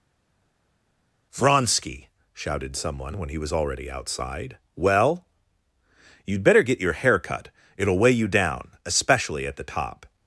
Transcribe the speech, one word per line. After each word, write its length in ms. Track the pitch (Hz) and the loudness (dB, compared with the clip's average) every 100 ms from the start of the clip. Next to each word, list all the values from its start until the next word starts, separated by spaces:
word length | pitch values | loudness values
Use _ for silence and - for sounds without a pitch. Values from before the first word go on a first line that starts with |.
| _ _ _ _ _ _ _ _ _ _ _ _ _ | _ _ _ _ _ _ _ _ _ _ _ _ _
"Vronsky!" 760 | - 135 139 123 - - 62 - _ _ | 2 4 4 2 -2 -4 -14 -20 _ _
shouted 420 | - 82 73 67 69 | -10 -6 -6 -6 -8
someone 420 | 82 71 67 98 | -8 -8 -10 -8
when 120 | 73 | -8
he 80 | 78 | -8
was 160 | 76 | -4
already 360 | 82 73 64 67 | -2 -2 -4 -10
outside. 680 | 67 64 - 62 76 - - _ - | -10 -10 -8 -8 -8 -12 -16 _ -2
"Well?" 520 | 95 98 127 175 _ _ _ _ _ _ _ _ - - - | 2 6 4 2 _ _ _ _ _ _ _ _ -20 -16 -6
"You'd 180 | 101 | 2
better 200 | 113 214 | 4 4
get 160 | 135 92 | 4 0
your 140 | 90 | -2
hair 260 | 78 127 104 | 2 2 2
cut, 300 | - 55 - _ _ - | -2 -10 -10 _ _ -4
it'll 220 | 101 92 | 0 4
weigh 120 | 120 | 4
you 160 | 120 107 | 4 2
down, 440 | 101 87 62 - _ 87 | 2 2 -2 -12 _ -4
especially 600 | - - 127 - 73 69 | -2 2 2 0 -6 -6
at 100 | - | -8
the 80 | |
top." 440 | - - 62 - - _ | -8 -6 -6 -10 -20 _